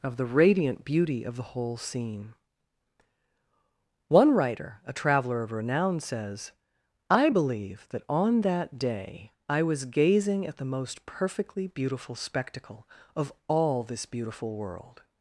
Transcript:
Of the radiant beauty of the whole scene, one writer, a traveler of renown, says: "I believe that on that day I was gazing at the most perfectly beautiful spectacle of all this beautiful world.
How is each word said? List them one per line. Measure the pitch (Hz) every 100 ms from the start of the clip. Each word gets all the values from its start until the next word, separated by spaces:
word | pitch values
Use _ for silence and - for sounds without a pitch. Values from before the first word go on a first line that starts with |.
Of | 135 120
the |
radiant | 123 131 175 196 143 110
beauty | - 156 170 123
of | -
the | 123 120
whole | 127 120 117
scene, | - 127 117 104 107 113 _ _ _ _ _ _ _ _ _ _ _ _ _ _ _ _ _
one | 165 294
writer, | 247 131 110 - -
a | -
traveler | 135 151 143 123 120
of | 110
renown, | 110 113 139 190 170
says: | - 117 104 101 - _ _ _ _ _ _
"I | 208 311
believe | 208 139 113 98 95 -
that | 120 -
on | 147 214 233
that | 196 175 170 127
day | 131 107 95 90 107 _ -
I | 147
was | 165 147 131
gazing | 147 156 208 202 196 170
at | -
the |
most | 135 135 127 - -
perfectly | - 185 - 196 202
beautiful | 190 - 135 131 -
spectacle | 120 - - - - - 110 - - -
of | - 143 - -
all | 156 160 127
this | 113 117
beautiful | - 120 113 - 113
world. | 107 101 87 - - _ _